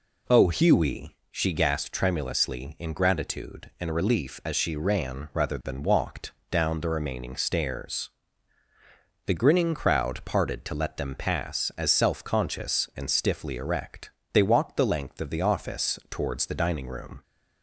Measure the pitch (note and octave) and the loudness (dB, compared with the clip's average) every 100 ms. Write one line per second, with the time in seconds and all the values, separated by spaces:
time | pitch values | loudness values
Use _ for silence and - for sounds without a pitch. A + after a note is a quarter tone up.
0 | _ _ _ B2 F#2 - E3+ A2+ D2+ - | _ _ _ 8 8 6 6 6 6 0
1 | - _ _ - G2 D#2+ D2+ D2 - - | -8 _ _ -2 -2 2 2 2 -4 0
2 | F#2 E2+ C2 C2 - B1+ C#2 - E2 D#2 | 0 0 -2 -2 -2 -2 -8 -8 -8 2
3 | F#2 E2+ - - A1 - - _ E2 D#2+ | 2 2 -2 -6 -8 -12 -16 _ -2 0
4 | G2+ A2 C2 - - D#2 - D2+ F2 G2+ | 2 2 0 -8 -6 -2 -2 -2 0 0
5 | C2+ C2 D2 D#2+ D2 C#2 C2+ C2 D#2 G2 | -2 -6 -6 0 0 0 -4 -4 2 2
6 | A#1+ - - _ _ F2 D#2+ D#2+ E2 D#2+ | 0 -10 -14 _ _ 0 2 0 -2 -2
7 | D2+ B1 B1 C2 - E2+ C#2+ B1 - - | -2 -6 -8 -6 -2 -2 -2 -4 -8 -10
8 | - _ _ _ _ _ _ _ - - | -10 _ _ _ _ _ _ _ -20 -20
9 | _ _ - E2+ B2+ F3 E3+ D#3+ G2 C#2+ | _ _ -4 2 4 4 2 0 2 2
10 | A#1+ - - G2+ D2+ B1 - D2+ D#2 - | 0 -6 -2 0 0 -4 -6 -2 -2 -2
11 | C#2 C2 - E2 - - - - D#2+ - | -6 -4 -2 -2 -4 -6 -6 -4 0 2
12 | G#2+ E2 - A2 F#2+ - - - - - | 2 0 -2 0 0 -4 -4 -4 -4 -6
13 | C#2 - G#2 E2+ D2+ B1+ C#2+ E2+ - - | -2 0 0 -2 -4 -4 -2 -4 -4 -16
14 | - _ _ G#2+ G2 A#2+ E3 - B2 D#2 | -20 _ _ 2 6 4 2 0 2 0
15 | C#2 - D2 D#2+ F#2+ G#2 - G#1+ - - | -4 -6 -4 0 2 0 -2 -6 -6 -6
16 | _ - C#2+ B1 - C#2 E2+ D#2 B1+ B1 | _ -4 -4 -2 -4 -2 0 0 -4 -8
17 | G1+ C#2 _ _ _ _ | -10 -14 _ _ _ _